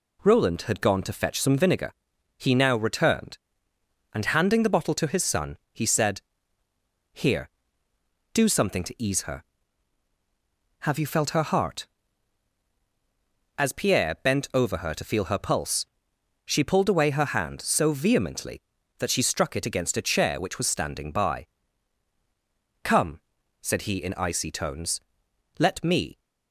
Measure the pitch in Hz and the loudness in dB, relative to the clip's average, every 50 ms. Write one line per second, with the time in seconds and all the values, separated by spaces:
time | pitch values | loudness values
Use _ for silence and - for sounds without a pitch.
0 | _ _ _ _ - 196 226 240 147 90 85 - - - 104 - - 113 98 95 | _ _ _ _ 4 6 6 6 4 2 0 -2 -4 -4 -4 2 2 2 2 2
1 | 90 - 104 - - 82 - - - 139 135 139 175 185 139 - 71 - _ _ | 0 -6 -4 -4 -4 -4 -2 -2 2 2 4 4 4 2 2 0 -2 -10 _ _
2 | _ _ _ _ _ _ _ _ - 139 127 127 135 135 123 110 110 110 - - | _ _ _ _ _ _ _ _ 0 2 4 4 4 4 2 2 0 -2 0 2
3 | 165 147 92 - - - - _ _ _ _ _ _ _ _ _ _ _ _ _ | 2 2 2 2 -4 -14 -18 _ _ _ _ _ _ _ _ _ _ _ _ _
4 | _ _ - 107 107 - - 156 170 196 220 226 220 220 190 175 - - 151 - | _ _ -6 -4 -2 0 2 2 2 4 2 2 2 2 2 0 0 0 -2 -2
5 | 170 147 - 185 - - - 92 76 71 71 _ _ _ _ - 113 107 - - | -2 -2 -2 -2 -2 0 -2 -2 -4 -4 -8 _ _ _ _ -4 -2 0 2 2
6 | 113 104 101 - _ _ _ _ _ _ _ _ _ _ _ _ _ _ _ _ | 2 0 0 -4 _ _ _ _ _ _ _ _ _ _ _ _ _ _ _ _
7 | _ _ _ - - 143 101 73 64 - _ _ _ _ _ _ _ _ _ _ | _ _ _ -2 0 0 0 0 -4 -10 _ _ _ _ _ _ _ _ _ _
8 | _ _ _ _ _ _ _ 226 226 214 - - 123 95 - 92 85 - - - | _ _ _ _ _ _ _ 4 4 4 4 2 0 0 0 -4 -6 -6 -8 -4
9 | 117 101 95 - - - 71 73 _ _ _ _ _ _ _ _ _ _ _ _ | -4 -2 -2 -2 -4 -6 -10 -12 _ _ _ _ _ _ _ _ _ _ _ _
10 | _ _ _ _ _ _ _ _ _ _ _ _ _ _ _ _ - 160 139 156 | _ _ _ _ _ _ _ _ _ _ _ _ _ _ _ _ -4 -2 0 0
11 | 156 - - 165 151 - - 165 151 - 196 165 98 73 - - - _ _ _ | -2 0 0 0 0 2 0 -2 0 2 0 0 0 -2 -6 -10 -16 _ _ _
12 | _ _ _ _ _ _ _ _ _ _ _ _ _ _ _ _ _ _ _ _ | _ _ _ _ _ _ _ _ _ _ _ _ _ _ _ _ _ _ _ _
13 | _ _ _ _ _ _ _ _ _ _ _ - 143 131 - - - 196 185 131 | _ _ _ _ _ _ _ _ _ _ _ -2 -2 -2 -2 -2 2 2 4 4
14 | 90 78 85 _ _ 131 135 143 - - - 131 127 104 95 87 90 80 78 - | 4 0 -2 _ _ 0 2 2 -2 0 0 0 2 2 -2 -4 -4 -6 -6 -6
15 | - - 113 107 95 - 104 95 - - 151 104 73 - - - - _ _ _ | -4 -2 0 0 0 0 -2 -4 0 -2 -2 -2 -2 -2 -4 -4 -4 _ _ _
16 | _ _ _ _ _ _ _ _ _ - - 151 143 - 190 190 196 208 196 165 | _ _ _ _ _ _ _ _ _ -2 0 0 2 4 4 4 4 4 4 4
17 | 147 151 135 151 147 - - 113 85 69 69 - - - - - 156 156 151 135 | 2 2 2 0 0 0 0 -2 -2 -2 -6 -10 -4 -2 0 2 2 0 0 0
18 | 143 214 247 175 98 73 65 - - 62 60 - _ _ _ _ _ _ _ _ | 2 2 2 2 2 -2 -6 -10 -12 -12 -14 -14 _ _ _ _ _ _ _ _
19 | 120 120 - 131 120 - - - 185 - - 104 - 120 - 92 85 - - 117 | -4 -2 0 0 0 0 2 0 0 0 0 -4 -4 -2 -2 -2 -2 -2 -4 -4
20 | - - - 196 170 98 71 69 90 92 - - 127 - - - 82 73 69 65 | -2 0 0 2 2 0 0 -4 -6 -8 -6 -4 -4 -4 -2 -2 -4 -6 -6 -8
21 | 71 78 78 101 101 85 69 62 67 _ _ _ _ _ _ _ _ _ _ _ | -8 -4 -2 0 0 0 -2 -4 -10 _ _ _ _ _ _ _ _ _ _ _
22 | _ _ _ _ _ _ _ _ _ _ _ _ _ _ _ _ _ - 226 185 | _ _ _ _ _ _ _ _ _ _ _ _ _ _ _ _ _ 2 2 2
23 | 110 82 73 - _ _ _ _ _ _ _ _ - - 110 95 - 110 101 92 | 2 0 -6 -12 _ _ _ _ _ _ _ _ -4 -4 -4 -2 -2 -4 -4 -4
24 | - 90 - - 92 90 85 - - 80 - - 85 73 69 78 85 - - - | -4 -6 -4 -2 -2 -2 -2 -4 -6 -6 -6 -6 -6 -6 -6 -6 -6 -6 -6 -6
25 | _ _ _ _ _ _ _ _ _ _ _ - - 196 - - - 165 180 139 | _ _ _ _ _ _ _ _ _ _ _ 0 0 0 0 -2 -2 0 0 0
26 | 80 65 - _ _ _ _ _ _ _ | 0 -4 -10 _ _ _ _ _ _ _